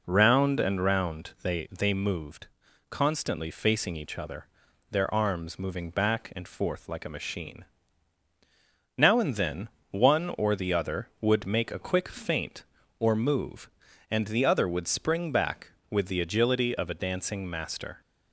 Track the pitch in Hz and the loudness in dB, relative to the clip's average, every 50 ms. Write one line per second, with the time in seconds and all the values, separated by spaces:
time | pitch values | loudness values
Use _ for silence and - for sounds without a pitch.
0 | _ - 90 101 107 113 123 139 139 143 139 131 - 95 101 92 92 95 98 95 | _ 2 6 6 8 8 6 6 4 2 2 0 0 0 0 2 2 2 2 2
1 | 92 85 78 78 82 - - _ - 92 87 85 - - 98 - 107 104 101 98 | 0 -2 -4 -6 -10 -14 -18 _ -4 -2 -2 -2 -4 -8 -4 -2 0 0 2 2
2 | 98 104 95 85 78 73 - - - - _ _ _ _ _ _ _ _ - - | 0 0 0 -2 -4 -8 -12 -16 -20 -20 _ _ _ _ _ _ _ _ -2 0
3 | 143 147 156 - - - 104 78 82 82 - - - 110 110 101 - 92 85 78 | 0 0 0 -2 -4 -4 -4 -2 -4 -8 -8 2 2 2 2 2 -2 -6 -6 -6
4 | 76 - - - - - 71 76 - _ _ _ _ _ _ _ _ _ - 98 | -8 -8 -8 -8 -8 -8 -10 -12 -14 _ _ _ _ _ _ _ _ _ 0 0
5 | 95 - - 107 107 104 92 85 82 80 - - 95 95 87 90 85 85 - 98 | 0 2 2 0 2 0 0 -2 -4 -8 -8 -6 -6 -4 -4 -4 -6 -2 0 0
6 | 101 107 113 110 - - - 92 90 - - - 101 87 73 - - - 82 82 | 2 2 0 -2 -6 -10 -12 -12 -12 -12 -4 -2 -2 -2 -2 -4 -8 -8 -8 -8
7 | - 80 76 82 - - - - 80 73 71 71 92 _ _ _ _ _ _ _ | -8 -8 -10 -8 -8 -8 -8 -8 -10 -10 -14 -16 -20 _ _ _ _ _ _ _
8 | _ _ _ _ _ _ _ _ _ _ _ _ _ _ _ _ _ _ _ - | _ _ _ _ _ _ _ _ _ _ _ _ _ _ _ _ _ _ _ 4
9 | 139 175 220 247 214 151 113 101 90 76 71 80 107 - _ _ _ _ - 98 | 4 6 6 4 2 0 0 0 0 0 0 -6 -8 -10 _ _ _ _ 2 6
10 | 117 135 151 160 170 180 - - 104 104 104 95 95 90 87 85 78 - 78 87 | 6 6 6 6 0 -4 -4 0 0 0 0 0 0 0 0 0 0 0 -4 -4
11 | 117 _ _ _ - 107 107 104 - 92 104 113 117 - 98 95 - - - 180 | -6 _ _ _ 2 4 4 4 2 0 0 0 0 -2 -6 -10 -2 0 0 0
12 | 180 - - - - - 165 113 78 - _ - - _ _ _ _ _ _ _ | 0 -2 -14 -8 -4 -2 -2 -2 -2 -6 _ -16 -20 _ _ _ _ _ _ _
13 | 117 113 110 110 117 143 147 117 78 - - - - - _ _ _ - - _ | 2 2 2 2 2 0 0 0 -2 -6 -10 -16 -20 -20 _ _ _ -20 -20 _
14 | _ _ 110 110 110 104 107 117 131 147 190 160 110 90 85 90 85 - - - | _ _ 0 0 0 0 0 2 4 4 4 4 2 2 0 -2 -2 -2 -4 -2
15 | - 160 165 170 175 160 127 107 85 76 - - - - _ _ _ _ 107 104 | 0 -2 -2 0 -2 0 0 0 0 0 -4 -8 -12 -20 _ _ _ _ 0 0
16 | 95 92 95 90 87 82 98 110 117 123 127 120 123 120 123 - 92 - 87 - | 0 2 0 0 0 0 2 2 2 2 2 0 0 -2 0 -2 -4 -4 -4 -4
17 | 98 92 92 90 - - 104 98 95 90 85 82 80 - - - - 73 78 - | -2 -2 -2 -4 -4 -6 -6 -6 -6 -6 -6 -6 -6 -8 -8 -10 -10 -12 -12 -14
18 | _ _ _ _ _ _ | _ _ _ _ _ _